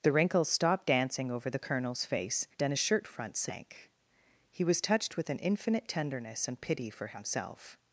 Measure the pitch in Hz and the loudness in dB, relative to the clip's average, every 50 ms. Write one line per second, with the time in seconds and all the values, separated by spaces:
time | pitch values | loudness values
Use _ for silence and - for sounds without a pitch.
0 | - 156 139 151 165 180 - 180 156 - - - 170 165 185 185 - - 139 127 | 6 6 6 6 4 6 4 2 2 2 2 2 4 4 4 2 4 4 4 4
1 | 131 131 - - 131 127 123 120 - 131 117 - - - 143 127 127 123 123 - | 4 0 -2 -4 -4 -4 -4 -4 -4 -4 -4 -4 -2 -2 -2 0 0 -2 -2 -4
2 | - - 139 101 92 98 - - - _ _ - 143 139 143 135 - - 214 - | -2 -2 -2 -2 -2 -2 -2 -4 -4 _ _ -2 0 0 2 0 2 2 2 0
3 | - - - - 117 104 - - - - 95 85 - _ - - - _ _ _ | 0 -6 -10 -10 -10 -6 -6 -6 -6 -6 -6 -10 -12 _ -20 -20 -20 _ _ _
4 | _ _ _ _ _ _ _ _ _ _ _ - 180 165 175 - - - 208 220 | _ _ _ _ _ _ _ _ _ _ _ 0 2 2 2 2 2 2 2 2
5 | - - - - 160 - 143 - - 180 202 - - 233 220 220 - - - 170 | 0 -2 -4 -4 -2 -2 -4 -2 0 0 0 2 2 0 0 0 0 -4 -4 -2
6 | 147 147 135 127 117 113 113 - - - 127 - - - 160 - 123 110 - - | -2 -2 -4 -4 -6 -8 -6 -6 -4 -4 -4 -6 -2 -2 -2 -2 -2 -8 -6 -6
7 | 104 107 - 104 101 - - 117 92 - - - - - - _ _ _ | -8 -8 -8 -10 -8 -4 -4 -2 -4 -4 -10 -14 -16 -20 -20 _ _ _